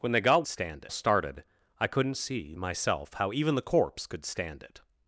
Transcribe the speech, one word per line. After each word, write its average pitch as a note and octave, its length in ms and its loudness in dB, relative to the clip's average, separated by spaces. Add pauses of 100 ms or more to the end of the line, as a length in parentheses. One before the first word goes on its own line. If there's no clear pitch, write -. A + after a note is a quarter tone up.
When A#2+ 100 0
they A#2 100 4
got C#3 240 6
stand - 440 -6
started, F2 540 2 (340)
I A2+ 80 2
couldn't C3+ 280 0
see, E2 400 -6
myself, F2 600 -2
how G2 160 0
even D3 240 0
the B2+ 60 2
corpse - 440 0
could E2+ 200 -10
stand E2 400 -6
it. - 160 -20 (260)